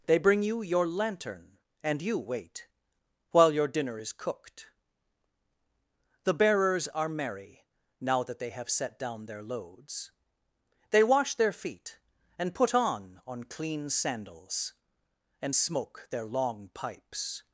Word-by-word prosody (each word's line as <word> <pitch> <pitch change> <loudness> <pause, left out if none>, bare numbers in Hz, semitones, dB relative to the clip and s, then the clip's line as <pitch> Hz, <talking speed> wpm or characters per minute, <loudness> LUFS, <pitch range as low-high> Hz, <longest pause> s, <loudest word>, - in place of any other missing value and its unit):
They 160 - +6
bring 200 +4 +5
you 225 +2 -1
your 175 -3 +2
lantern 165 - -5 0.3
and 150 -1 -1
you 220 +7 -1
wait 475 0 -7 0.6
while 165 -1 +9
your 150 0 +2
dinner 135 -6 -3
is 110 0 -6
cooked. - - -9 1.6
The 185 - +3
bearers 190 -4 +4
are 155 0 -2
merry 135 -11 -7 0.3
now 130 -1 +1
that 125 - -10
they 120 - -5
have 120 0 -10
set - - +1
down 115 -5 -7
their 105 -1 -11
loads. 105 -6 -8 0.8
They 215 0 +8
wash 270 +4 +4
their 220 -3 +3
feet - - -10 0.4
and 175 -1 -3
put 245 -2 +3
on 100 - 0
on 125 -1 -9
clean 155 -1 -6
sandals 100 - -1 0.7
and - - +1
smoke - - +2
their 115 - -5
long 115 -5 -3
pipes. - - -6
150 Hz, 135 wpm, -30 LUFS, 115-195 Hz, 1.6 s, while